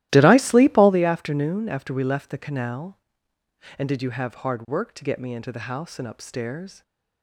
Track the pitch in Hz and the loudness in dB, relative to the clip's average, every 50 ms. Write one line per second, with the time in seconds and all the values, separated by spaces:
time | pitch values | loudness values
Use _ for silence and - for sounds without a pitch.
0 | _ _ - - 135 160 226 262 - - - 240 262 294 - 226 202 202 190 180 | _ _ 4 8 8 8 8 6 4 4 4 6 6 6 6 6 6 6 6 4
1 | 170 170 170 - _ - 147 143 143 151 175 208 226 214 - 135 _ - 135 131 | 0 0 -2 -4 _ -4 -4 -2 -2 -4 -4 -6 -6 -6 -8 -8 _ -6 -6 -4
2 | 135 131 139 139 - _ 147 135 - 147 143 131 120 120 120 127 160 196 196 _ | -2 -2 -4 -4 -6 _ -14 -12 -10 -8 -8 -6 -6 -6 -8 -10 -12 -14 -18 _
3 | _ _ _ _ _ _ _ _ _ _ _ _ _ - - - 139 139 143 123 | _ _ _ _ _ _ _ _ _ _ _ _ _ -20 -10 -8 -6 -6 -4 -4
4 | 135 127 117 127 127 120 - - - 131 127 110 113 117 135 175 233 _ _ - | -4 -6 -6 -6 -8 -8 -10 -8 -6 -6 -6 -6 -6 -6 -6 -6 -6 _ _ -10
5 | 139 139 131 - 127 127 120 117 110 131 117 117 107 113 123 135 170 - - - | -6 -6 -6 -6 -8 -10 -10 -10 -10 -10 -12 -10 -10 -8 -10 -10 -10 -12 -12 -12
6 | 131 113 - _ - - - 131 117 117 131 160 185 196 - - _ _ _ _ | -12 -12 -12 _ -18 -12 -10 -8 -8 -8 -10 -12 -14 -16 -20 -20 _ _ _ _
7 | _ _ _ _ | _ _ _ _